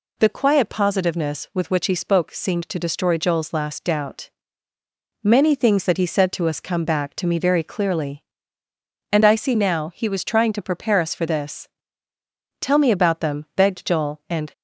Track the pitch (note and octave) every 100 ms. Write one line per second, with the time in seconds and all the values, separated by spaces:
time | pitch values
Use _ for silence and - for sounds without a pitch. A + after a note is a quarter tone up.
0 | _ _ G#3+ - C#4 D4+ B3 - G3+ G3
1 | F3 D#3+ D3 D3 - F#3 F3 F#3 - F3+
2 | - F#3+ D#3+ - - F3 E3 F3 E3+ -
3 | F3+ E3 F3+ E3 D#3 D#3+ D3+ - - D3+
4 | C#3+ - - _ _ _ _ _ _ _
5 | _ _ G#3 A#3+ D#4 C#4+ A#3 G3+ - F3
6 | F3+ - F#3 - E3 D#3 - F3 D#3+ D3+
7 | C#3+ - F3 E3+ F3+ F3+ D#3+ - G3+ E3+
8 | C#3+ C#3+ _ _ _ _ _ _ _ _
9 | _ G#3 G#3+ A3 - A3+ G3 E3 D#3 -
10 | A3 F#3+ - A3 A3+ G#3+ - F3 - G3+
11 | D#3 - E3 D#3 D3 - - _ _ _
12 | _ _ _ _ _ _ - D4 C#4+ F#3+
13 | F3 E3 D#3 D3 D3+ - G3 F#3+ - E3
14 | D3 D3+ _ E3 D3+ _